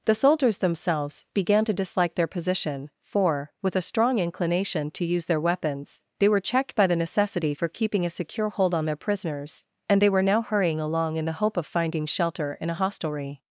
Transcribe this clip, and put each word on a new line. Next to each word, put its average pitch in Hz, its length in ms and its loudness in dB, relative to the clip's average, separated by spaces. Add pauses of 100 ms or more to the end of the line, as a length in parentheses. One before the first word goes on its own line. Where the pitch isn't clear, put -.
The 220 100 4
soldiers 269 440 4
themselves 160 760 -2
began 208 320 2
to 214 80 0
dislike 180 400 0
their 165 140 0
position, 160 640 -4 (120)
for, 156 500 0 (120)
with 190 120 -2
a 185 60 2
strong 233 380 0
inclination 170 720 -2
to - 140 -4
use 170 200 -2
their 156 160 0
weapons, 151 600 -4 (180)
they 202 100 6
were 208 100 4
checked - 360 -2
by 202 100 4
the 175 100 2
necessity 165 600 0
for 165 160 -2
keeping 208 360 -2
a 175 40 -2
secure 214 400 -4
hold 185 260 0
on 156 120 0
their 151 100 -2
prisoners, 151 680 -4 (260)
and 202 120 4
they 202 80 6
were 190 140 2
now 196 180 2
hurrying 180 400 0
along 160 340 -2
in 160 100 -2
the 160 140 -4
hope 214 160 0
of 160 100 -2
finding 165 400 -2
shelter 156 540 -2
in 165 100 -4
a 165 60 -4
hostelry. 151 680 -4 (180)